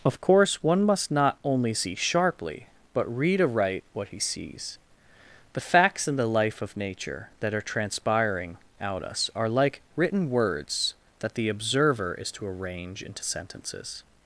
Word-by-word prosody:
Of 135 Hz, -, +1 dB
course 195 Hz, +1 st, +6 dB
one 170 Hz, +6 st, +4 dB
must 205 Hz, -6 st, +2 dB
not 145 Hz, -2 st, +3 dB
only 125 Hz, -5 st, +1 dB
see 90 Hz, -3 st, -1 dB
sharply, 170 Hz, -, 0 dB, 0.3 s
but 120 Hz, -, -2 dB
read 175 Hz, +8 st, +2 dB
aright 115 Hz, -, +2 dB
what -, -, -6 dB
he -, -, -14 dB
sees. -, -, -4 dB, 0.7 s
The -, -, -5 dB
facts 180 Hz, +1 st, +5 dB
in 150 Hz, -, 0 dB
the 125 Hz, -3 st, +1 dB
life 110 Hz, -1 st, +1 dB
of 105 Hz, 0 st, -10 dB
nature 95 Hz, -2 st, -7 dB
that 110 Hz, -1 st, -3 dB
are 105 Hz, -, -1 dB
transpiring 105 Hz, -4 st, -1 dB, 0.2 s
out -, -, -5 dB
us -, -, -1 dB
are 115 Hz, 0 st, 0 dB
like 135 Hz, +4 st, +2 dB
written 175 Hz, -1 st, +1 dB
words 110 Hz, -, 0 dB, 0.2 s
that 110 Hz, -, -6 dB
the 115 Hz, -2 st, 0 dB
observer 110 Hz, -2 st, +1 dB
is -, -, -5 dB
to 105 Hz, -, -9 dB
arrange 90 Hz, 0 st, -9 dB
into -, -, -12 dB
sentences. -, -, -6 dB
115 Hz, 160 wpm, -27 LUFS, 100-150 Hz, 0.7 s, course